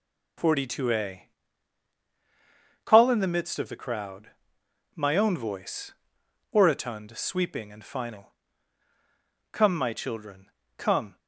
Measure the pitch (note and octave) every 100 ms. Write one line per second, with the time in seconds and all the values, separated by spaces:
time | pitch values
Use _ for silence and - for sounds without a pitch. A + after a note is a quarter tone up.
0 | _ _ _ - E3 D3 C3+ - B2+ A2+
1 | G2+ F#2 _ _ _ _ _ _ _ _
2 | _ _ _ _ _ _ _ _ - A3
3 | B3 A#3 F#3 E3+ E3+ - A#2 A#2+ - A2
4 | G2+ F#2+ - _ _ _ _ _ _ -
5 | C#3+ D#3+ A3 E3 A2+ G2 F#2+ - - _
6 | _ _ _ _ _ G#3+ F3+ - B2+ G#2+
7 | G#2+ A2+ - F3+ F3+ C3+ G#2 G#2+ - C3
8 | A#2+ G#2 G2+ _ _ _ _ _ _ _
9 | _ _ _ _ _ - G#3 E3+ B2 A2+
10 | C3+ A2+ G#2 F#2+ F#2+ _ _ - - E3+
11 | G#2+ -